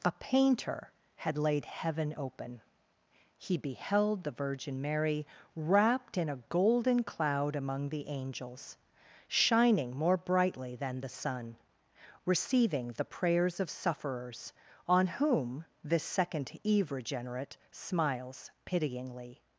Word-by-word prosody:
A - - +4
painter 265 -1 +2 0.3
had 155 -2 -3
laid 150 -1 +1
heaven 155 -2 -3
open; 130 -4 -8 0.8
he 180 - -2
beheld 200 +8 0
the 150 - -3
Virgin 140 -1 -5
Mary 150 0 0 0.3
wrapped 210 +9 +3
in 165 -4 +1
a 145 - -3
golden 240 +7 +4
cloud 145 -6 -1
among 135 0 -3
the 150 -1 -5
angels, 130 -2 -7 0.5
shining 225 - +5
more 175 +5 +4
brightly 180 -9 0
than 130 -1 -4
the 135 +1 -6
sun, 120 -2 -6 0.7
receiving 180 - +2
the 115 - -3
prayers 175 0 +1
of 190 -5 -1
sufferers, 130 - -4 0.3
on 180 +1 +6
whom 165 - 0 0.2
this 165 +1 +1
second 175 -7 -1
Eve 205 -7 +2
Regenerate 125 0 -5
smiles 135 -8 -3
pityingly. 125 - -4
150 Hz, 115 wpm, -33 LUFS, 130-185 Hz, 0.8 s, on